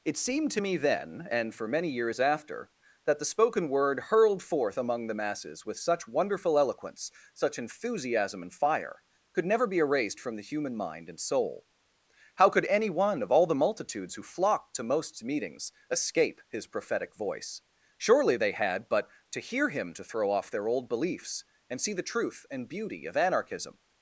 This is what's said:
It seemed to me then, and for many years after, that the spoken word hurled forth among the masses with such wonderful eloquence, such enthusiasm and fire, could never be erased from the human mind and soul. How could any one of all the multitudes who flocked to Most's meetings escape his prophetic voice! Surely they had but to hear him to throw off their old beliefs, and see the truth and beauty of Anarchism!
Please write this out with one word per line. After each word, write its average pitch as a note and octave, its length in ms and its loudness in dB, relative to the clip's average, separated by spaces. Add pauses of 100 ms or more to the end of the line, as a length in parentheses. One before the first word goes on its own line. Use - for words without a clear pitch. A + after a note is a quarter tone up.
It D3+ 140 -2
seemed C#4+ 340 -2
to G#3+ 100 -2
me F#3+ 180 0
then, E2+ 500 0
and A2+ 240 0
for A2 140 -6
many D#3 220 0
years A#2+ 320 -2
after, C3+ 500 0 (360)
that D3 120 4
the - 80 -4
spoken A3 420 4
word C#3 300 2
hurled G#3 460 4
forth B2 340 0
among A#2+ 300 -2
the A2 60 -4
masses G2+ 520 -6
with G#2 140 -8
such E3+ 260 0
wonderful F3 500 0
eloquence, A2+ 540 0 (240)
such D3 240 0
enthusiasm A#2 880 -2
and F2+ 100 -14
fire, C#3+ 480 -2 (300)
could E3+ 140 -2
never A3+ 200 4
be F#3+ 140 0
erased C3+ 400 2
from A#2 160 -6
the G#2 60 -10
human C#3+ 340 -6
mind E2+ 340 -8
and E2+ 100 -14
soul. A2+ 460 -2 (680)
How F#3+ 120 10
could F#3+ 180 4
any G#3+ 240 2
one F3+ 340 0
of F#2+ 80 0
all D#3+ 160 8
the D#3 80 2
multitudes G#2 580 -2
who G#2 80 -12
flocked - 540 -2
to B2 80 -6
Most's C3+ 400 -2
meetings A2+ 480 -6 (180)
escape - 580 0
his G#2+ 200 -8
prophetic G2 480 -6
voice! - 460 -8 (340)
Surely A3 400 4
they G#2 160 2
had G2 360 -2
but G#2 200 0 (240)
to B2 80 -8
hear C4 300 -2
him G2+ 240 -6
to F#2+ 100 -14
throw G#2 260 0
off G2 220 0
their G#2+ 160 -2
old B2 200 -2
beliefs, B2+ 560 -4 (240)
and B2+ 140 -6
see G#3 120 -2
the F3 100 -4
truth F3+ 480 -4
and B2 160 -8
beauty C3+ 380 -8
of F2 100 -6
Anarchism! C#3 640 -2 (220)